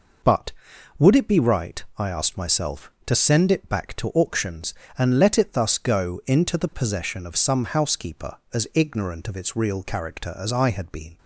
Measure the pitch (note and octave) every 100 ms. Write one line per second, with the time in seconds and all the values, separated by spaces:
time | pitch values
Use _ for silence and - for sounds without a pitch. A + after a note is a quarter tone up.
0 | _ _ C3+ G#2 - - - - - -
1 | D3+ C4 G#3+ G3 A#2 F#2+ D#2+ - - -
2 | G2+ E2+ - - F2 - E2 C#2+ - _
3 | - A2+ - D3+ F#3 F#3+ - F#2+ - -
4 | A2 E3 E3+ - F#2+ E2 D2+ - - -
5 | B2+ B2+ G3+ - G3+ C3 A2 - - G2+
6 | F2+ F2+ - C3+ F3 E3 E3+ - A#2 G2
7 | - F#2+ E2+ - - C3 A#2 D#3 D3 -
8 | E2+ D#2 - - _ A#2+ G#2+ D#3+ D3+ A2+
9 | F#2+ E2 D#2+ F#2 F2+ A2+ A2 F#2+ F2+ G2
10 | E2 - F2 E2 G2+ B2 C3 G2 E2 D#2+
11 | D#2+ -